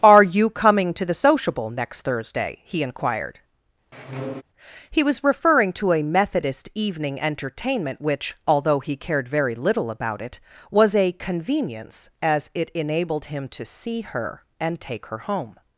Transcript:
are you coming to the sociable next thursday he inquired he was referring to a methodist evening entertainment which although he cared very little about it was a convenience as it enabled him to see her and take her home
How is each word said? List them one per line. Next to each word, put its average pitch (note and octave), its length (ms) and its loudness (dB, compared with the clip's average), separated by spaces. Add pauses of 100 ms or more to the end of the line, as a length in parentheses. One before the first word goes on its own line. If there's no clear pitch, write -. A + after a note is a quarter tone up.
are G#3 200 12
you G3+ 260 2
coming G#3 460 2
to F#3+ 100 -4
the E3+ 80 -2
sociable E3+ 560 2
next A#2+ 320 -6
thursday A2+ 640 -4
he - 180 -6
inquired B2 600 -6 (1500)
he D#4 140 0
was C4+ 200 0
referring C#4 500 2
to F#3+ 180 0
a D#3+ 100 2
methodist D#3 720 0
evening D#3 480 -6
entertainment D3+ 800 -4
which D3 340 -2 (120)
although D3 320 2
he C#3+ 160 -6
cared C#3 320 -4
very C3+ 260 0
little C#3 380 -2
about A2 280 -6
it A#2+ 200 -12 (320)
was G#3 240 4
a F#3 160 4
convenience F3 1000 -6 (140)
as D3+ 320 0
it E3 160 -4
enabled D#3 540 -4
him C#3 240 -8
to - 140 -10
see A#3 380 -4
her - 440 -8 (140)
and E3 200 -4
take - 260 -8
her A2 240 -10
home D#3 300 -6 (180)